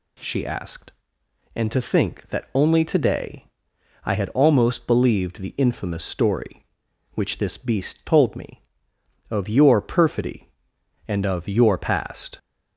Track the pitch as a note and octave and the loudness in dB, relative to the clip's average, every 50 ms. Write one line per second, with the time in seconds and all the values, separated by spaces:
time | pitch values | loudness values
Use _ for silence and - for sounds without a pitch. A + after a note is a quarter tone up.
0 | _ _ _ - - - - G#2 - - D#2 - - - - - - - _ _ | _ _ _ -14 -12 -6 -6 -4 -4 -4 -6 -8 -8 -12 -16 -18 -20 -20 _ _
1 | _ _ _ _ _ _ _ _ _ _ _ A#2 A2+ G#2+ - C3+ - - - E3+ | _ _ _ _ _ _ _ _ _ _ _ -4 -2 0 0 -2 -2 2 2 2
2 | A2+ F2 - - - _ - - - _ _ C3+ D3 D#3+ D#3+ E3 D#3+ D#3+ - D#3+ | 2 0 -4 -10 -12 _ -6 -6 -6 _ _ 2 2 4 4 2 0 0 -2 0
3 | C3+ G#2 F2 G1+ G1+ G1+ - - _ _ _ _ _ _ _ _ _ _ _ _ | 0 0 0 0 -4 -8 -12 -16 _ _ _ _ _ _ _ _ _ _ _ _
4 | - - G2+ G2 G2+ F#2+ - - C#3 D#3+ D3+ C3 A#2 A#2+ - - - - A#2+ B2 | -4 -4 -2 -2 -2 -2 0 2 4 4 6 4 2 2 0 -4 -2 0 2 2
5 | B2+ B2+ A2 G2 F#2 F2 - - F#2+ G2 - - C3+ B2 A#2 - - F2+ E2 E2 | 4 2 2 0 -2 -4 -6 -8 -10 -8 -2 0 0 0 0 -2 -6 -6 -6 -6
6 | - - - - A#2+ G#2+ F#2+ C#2 - - - - _ _ _ _ _ _ _ _ | -8 -10 -4 0 0 0 0 -2 -6 -10 -14 -20 _ _ _ _ _ _ _ _
7 | _ _ _ - G2+ - - - G#2 F#2 - - - A#2+ A2+ G2 F#2 - - _ | _ _ _ -4 -4 -4 -2 -4 -4 -4 -4 -6 -4 -2 -2 -2 -4 -6 -12 _
8 | _ - D#3+ D#3 C3 G#2+ - - - - - _ _ _ _ _ _ _ _ _ | _ 2 4 4 4 4 -2 -10 -14 -14 -18 _ _ _ _ _ _ _ _ _
9 | _ _ _ _ _ _ A2 G#2 F#2 G#2 G#2+ C3 D3+ C#3+ B2 G#2 - - - F3 | _ _ _ _ _ _ -4 -4 -2 0 2 4 6 6 6 4 0 0 2 2
10 | E3 D3+ - - F#2+ - - - - _ _ _ _ _ _ _ _ _ _ _ | 2 2 0 -4 -6 -6 -10 -10 -18 _ _ _ _ _ _ _ _ _ _ _
11 | _ - G#2 G2+ F#2+ G2 F#2+ F2 E2 - G2 A2 B2 G#2+ F#2+ - - - G2+ F2 | _ -4 -2 0 0 0 -2 -2 -4 -2 2 4 4 4 4 2 0 -2 -2 -2
12 | - - - - - - - - _ _ _ _ _ _ _ | -2 -8 -14 -14 -16 -16 -18 -20 _ _ _ _ _ _ _